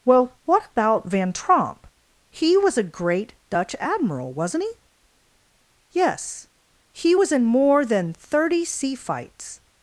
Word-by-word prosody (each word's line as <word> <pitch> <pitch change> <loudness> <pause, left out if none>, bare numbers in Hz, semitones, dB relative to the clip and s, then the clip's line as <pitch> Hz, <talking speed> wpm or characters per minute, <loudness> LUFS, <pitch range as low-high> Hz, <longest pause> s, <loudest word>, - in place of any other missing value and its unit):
"Well, 255 0 +4
what 380 +6 +4
about 220 -4 +1
Van 185 0 -1
Tromp? 365 - +1 0.4
He 335 +3 +3
was 390 -7 +3
a 230 - +3
great 180 +5 -3
Dutch 175 +2 -2
admiral, 175 - -3
wasn't 175 - -3
he?" 445 +2 -6 1.2
"Yes, 355 0 -2 0.4
he 340 +1 +2
was 375 -3 +4
in 255 -4 +3
more 280 +5 +4
than 195 -8 -1
thirty 330 - 0
sea 270 -5 -3
fights. - - -10
255 Hz, 135 wpm, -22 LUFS, -, 1.2 s, Well